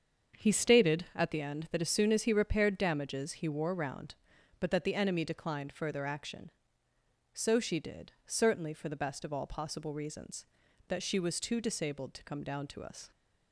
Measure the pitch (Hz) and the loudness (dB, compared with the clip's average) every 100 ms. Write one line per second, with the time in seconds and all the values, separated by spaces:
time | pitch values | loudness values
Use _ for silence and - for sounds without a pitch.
0 | _ _ _ - 220 196 - 240 175 165 | _ _ _ 0 2 4 8 8 8 4
1 | 180 - 170 151 143 147 160 165 165 - | -2 -2 0 0 -4 -6 -4 -2 0 2
2 | 208 220 233 208 208 214 208 190 185 147 | 4 4 4 2 4 4 2 2 0 0
3 | 143 135 143 - 160 147 160 185 139 - | -2 -6 -6 -4 -4 -2 -2 -2 -4 -6
4 | - - _ - _ _ 175 180 190 185 | -12 -16 _ -20 _ _ 0 2 2 0
5 | 196 170 160 160 170 147 143 - 156 143 | 2 2 -2 -4 -4 -4 -6 -6 -4 -4
6 | 139 147 - - - _ _ _ _ _ | -4 -6 -8 -12 -16 _ _ _ _ _
7 | _ _ _ - - 233 - 160 - 82 | _ _ _ -4 2 2 2 -4 -4 -12
8 | - _ - - 226 185 156 156 156 147 | -16 _ -6 2 4 2 -4 -6 -8 -4
9 | 143 - 156 143 - - 151 - 156 147 | -4 -4 -6 -6 -4 -6 -6 -6 -6 -6
10 | 151 - - - - _ _ _ _ 180 | -6 -8 -12 -14 -16 _ _ _ _ -4
11 | - 196 175 - - 233 220 - 151 143 | 0 0 0 -2 -2 -2 -2 -2 -2 -4
12 | 127 - - 147 147 143 143 - - - | -8 -10 -10 -8 -6 -6 -6 -10 -12 -14
13 | - _ _ _ _ | -18 _ _ _ _